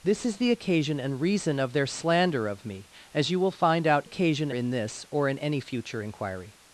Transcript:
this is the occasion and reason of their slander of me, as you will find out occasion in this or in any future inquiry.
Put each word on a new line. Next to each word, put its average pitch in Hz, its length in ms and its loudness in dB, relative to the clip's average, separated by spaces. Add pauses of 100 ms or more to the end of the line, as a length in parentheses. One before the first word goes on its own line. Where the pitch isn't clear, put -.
this 202 220 0
is 214 120 -2
the 247 140 2
occasion 156 480 2
and 131 220 -4
reason 165 380 2
of 131 140 0
their 143 120 2
slander 165 640 2
of 101 180 -8
me, 98 240 -10 (240)
as 147 160 0
you 180 100 0
will 185 120 2
find 165 340 2
out 147 200 4
occasion 156 500 0
in 123 180 -2
this 113 400 -4
or 143 180 0
in 135 100 -2
any 147 220 -2
future 117 420 -8
inquiry. 98 540 -10 (160)